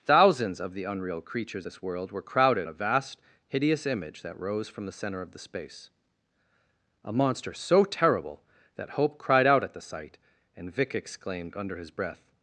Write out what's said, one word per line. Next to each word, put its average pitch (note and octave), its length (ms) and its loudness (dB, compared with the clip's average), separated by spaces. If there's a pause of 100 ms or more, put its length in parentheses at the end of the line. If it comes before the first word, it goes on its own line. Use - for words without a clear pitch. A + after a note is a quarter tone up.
Thousands C#3+ 560 6
of F2+ 140 -8
the F#2+ 100 -8
unreal F#2 380 -4
creatures G#2 460 -8
this F2 180 -12
world F#2 320 -6
were G2 80 -6
crowded B2 480 2
a D#2+ 80 -12
vast, A2 460 -2 (280)
hideous D3 380 0
image F#2+ 380 -6
that E2+ 160 -12
rose G#2 280 -4
from G2+ 200 -10
the F#2 40 -8
center F#2+ 300 -6
of E2+ 80 -12
the - 80 -20
space; - 540 -14 (1120)
a G#2 80 -8
monster B2+ 420 0
so G3 300 4
terrible G2+ 580 0 (360)
that - 200 -8
Hope D3 220 0
cried C3 260 4
out C#3 180 6
at - 100 -10
the F2 80 -12
sight, D#2 360 -12 (380)
and F2+ 180 -12
Vic C3 220 -2
exclaimed F2+ 600 -8
under F#2+ 220 -6
his E2 140 -12
breath. F2+ 320 -8 (180)